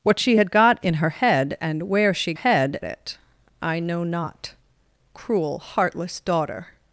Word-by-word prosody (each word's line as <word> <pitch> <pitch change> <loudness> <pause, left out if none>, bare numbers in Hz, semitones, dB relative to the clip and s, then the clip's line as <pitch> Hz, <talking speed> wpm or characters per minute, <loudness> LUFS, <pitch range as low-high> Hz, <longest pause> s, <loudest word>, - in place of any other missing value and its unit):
What 210 -1 +3
she 245 -3 +4
had 210 -4 +4
got 225 +4 +6
in 180 -3 0
her 160 +1 +1
head, 155 - +1
and 160 +2 -5
where 200 0 +3
she 170 0 -2
head 160 - +1
it, - - -10 0.4
I 165 0 -2
know 170 0 -4
not. 170 -2 -7 0.6
Cruel, 195 - -3
heartless 180 -3 -3
daughter!" 165 -5 -3
170 Hz, 155 wpm, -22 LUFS, 160-210 Hz, 0.6 s, got